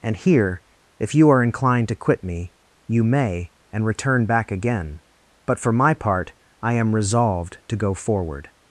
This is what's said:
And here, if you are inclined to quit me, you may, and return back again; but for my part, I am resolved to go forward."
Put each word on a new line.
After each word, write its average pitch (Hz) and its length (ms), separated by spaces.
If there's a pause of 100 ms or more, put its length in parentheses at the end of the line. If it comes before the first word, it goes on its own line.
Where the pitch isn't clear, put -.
And 113 140
here, 104 440 (380)
if 113 160
you 156 140
are 127 140
inclined 120 460
to 110 60
quit - 280
me, 87 300 (340)
you 113 160
may, 113 480 (200)
and 110 140
return 120 400
back 113 260
again; 92 500 (440)
but 127 140
for 117 140
my 135 200
part, 95 400 (280)
I 117 120
am 110 220
resolved 104 720
to - 80
go 101 180
forward." 87 580 (180)